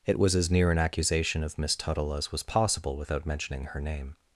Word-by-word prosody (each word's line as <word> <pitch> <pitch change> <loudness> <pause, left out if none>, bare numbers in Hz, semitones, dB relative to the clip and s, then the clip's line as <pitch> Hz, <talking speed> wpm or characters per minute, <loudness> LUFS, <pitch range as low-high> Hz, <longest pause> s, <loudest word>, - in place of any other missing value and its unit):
It - - +2
was 95 -1 +4
as 90 -2 +3
near 90 -1 +5
an 85 - +2
accusation 80 -1 +1
of 75 0 -7
Miss 75 -1 +2
Tuttle 75 -2 -3
as 75 - -4
was - - -3
possible 105 -11 +1
without 75 +1 -5
mentioning 70 -3 -5
her 70 - -8
name. 75 -1 -7
80 Hz, 220 wpm, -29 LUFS, 75-85 Hz, -, near